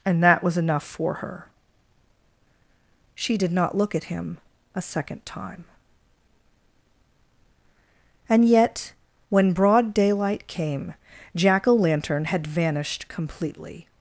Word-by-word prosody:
And 175 -3 +1
that 175 -1 +7
was 175 0 0
enough 160 -4 0
for - - -5
her. - - -12 1.7
She 235 - -2
did 185 -4 -1
not 180 0 0
look 205 -1 0
at 160 0 -3
him 85 0 -8 0.4
a - - -5
second - - -7
time. - - -12 2.6
And 230 +1 +6
yet 230 0 +3 0.4
when 195 -2 +4
broad 210 +5 +4
daylight 205 -1 0
came 150 -6 -6 0.4
Jack 190 +5 +3
O'Lantern 155 -9 +2
had 155 0 -3
vanished 150 -2 -3
completely. 165 +1 -9
180 Hz, 110 wpm, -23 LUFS, 160-205 Hz, 2.6 s, that